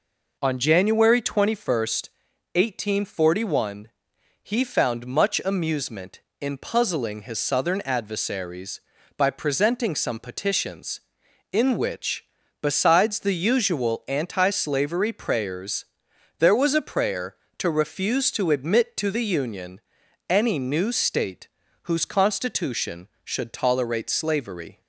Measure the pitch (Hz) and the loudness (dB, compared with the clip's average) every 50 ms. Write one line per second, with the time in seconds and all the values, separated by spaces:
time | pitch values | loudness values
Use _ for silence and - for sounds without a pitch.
0 | _ _ _ _ _ _ _ _ 135 135 127 123 117 151 156 175 190 214 220 220 | _ _ _ _ _ _ _ _ -2 -2 0 0 2 4 4 4 4 4 4 4
1 | 220 226 240 247 226 - - 208 202 208 220 - - - 123 113 113 113 - - | 6 6 4 4 0 0 2 2 2 2 0 -2 -2 0 0 0 0 -2 -4 -6
2 | - - _ _ _ _ _ _ _ _ _ 175 214 226 - - - 208 196 202 | -6 -10 _ _ _ _ _ _ _ _ _ 0 0 0 -2 -6 -2 -2 0 0
3 | 208 - - - 156 156 170 208 226 202 156 131 113 101 101 104 107 117 _ _ | -2 -4 0 4 4 4 4 2 0 0 0 0 0 -2 -6 -8 -14 -16 _ _
4 | _ _ _ _ _ _ _ _ _ - 208 233 262 - - 185 147 127 120 120 | _ _ _ _ _ _ _ _ _ -4 -2 -2 -2 0 2 2 2 2 0 -2
5 | 120 127 127 147 180 214 - - - 190 202 185 165 160 156 147 135 - 117 98 | -6 -2 2 2 2 2 0 -4 -2 -2 -2 0 0 0 -2 -2 -4 -6 -8 -10
6 | 92 92 - - _ _ _ _ 143 143 143 135 - - - 233 240 190 180 147 | -10 -12 -16 -20 _ _ _ _ -6 -6 -6 -6 -8 -2 0 0 2 2 0 -2
7 | 120 107 107 107 98 127 117 - - - 139 127 139 165 185 196 - 139 127 123 | -2 -4 -6 -8 -8 -8 -6 -6 -2 0 0 0 0 0 -2 -2 -2 -2 -2 -2
8 | 110 101 107 101 - - 107 95 92 87 90 90 95 95 - - _ _ _ _ | -2 -4 -6 -6 -4 -4 -4 -6 -6 -6 -8 -10 -10 -10 -12 -14 _ _ _ _
9 | _ _ _ - 139 139 - - - 151 139 151 202 226 247 - 254 196 151 - | _ _ _ 0 0 0 0 -2 -2 -2 0 2 2 2 2 0 -2 -2 -2 -2
10 | - 135 117 110 - 123 - - - 196 196 - - 104 87 80 67 - - - | -4 -4 -4 -6 -10 -12 -12 -4 -4 -2 -2 -2 -4 -4 -8 -10 -10 -10 -10 -10
11 | _ _ _ _ _ _ _ _ _ _ - 208 247 269 240 156 123 101 87 - | _ _ _ _ _ _ _ _ _ _ 0 2 2 2 2 2 0 -2 -2 -4
12 | - - - - _ _ _ _ _ _ _ _ - 147 - - - 175 165 175 | -6 -6 -6 -6 _ _ _ _ _ _ _ _ -2 0 0 4 4 6 6 6
13 | 208 226 202 - - 202 190 170 170 220 254 262 202 - 175 135 123 117 113 - | 4 2 0 -2 -2 -2 -2 2 2 2 2 2 2 0 0 0 0 0 -2 -2
14 | _ - 139 143 - - - 196 185 196 202 - - 151 139 135 143 147 165 180 | _ -4 -2 -2 -2 -2 0 0 2 2 2 0 -2 0 0 0 0 0 0 -2
15 | 202 226 214 - - - 127 113 107 95 92 90 95 104 - - - _ _ _ | -2 -2 -4 -6 -2 -2 0 0 0 -2 -4 -6 -6 -6 -6 -6 -8 _ _ _
16 | _ _ _ _ _ _ _ _ 165 175 202 240 277 285 269 302 294 - - 156 | _ _ _ _ _ _ _ _ 6 6 6 6 4 2 2 0 -2 -2 -2 0
17 | 120 107 98 92 90 95 _ _ _ _ _ - - 175 156 151 151 - - - | 0 0 0 -2 -4 -6 _ _ _ _ _ -4 -2 0 2 2 0 0 -2 -4
18 | 185 202 240 269 254 - - - 196 165 151 135 127 156 185 - - - _ - | -2 0 0 0 0 0 0 0 2 2 2 0 2 2 2 2 2 2 _ -4
19 | - 202 180 240 233 208 190 147 131 120 104 95 90 90 92 98 _ _ _ _ | -4 -2 -2 -2 -2 0 -2 -2 -2 -2 -6 -8 -10 -10 -12 -16 _ _ _ _
20 | _ _ _ _ _ - 175 202 226 247 185 143 127 127 143 160 196 226 233 - | _ _ _ _ _ 0 2 2 2 2 0 0 0 0 0 0 0 0 0 0
21 | - - - 147 113 98 90 _ - _ _ _ _ _ _ _ _ - 170 165 | 0 0 0 0 -2 -2 -6 _ -18 _ _ _ _ _ _ _ _ -2 -2 -2
22 | - - - 202 190 214 - - - 247 - - 185 139 120 - - 104 87 87 | -2 0 2 2 2 2 2 0 -4 -4 -4 -2 -4 -2 -2 -4 -4 -6 -6 -10
23 | 92 _ _ _ _ - - - 120 117 - - - 123 127 131 123 117 117 113 | -12 _ _ _ _ -8 -6 -6 -6 -6 -6 0 2 2 2 2 0 -2 -2 -4
24 | 117 - - - - 156 156 147 123 104 90 87 82 85 95 _ _ | -2 -4 -4 -2 0 0 -2 -2 -2 -6 -10 -10 -10 -12 -16 _ _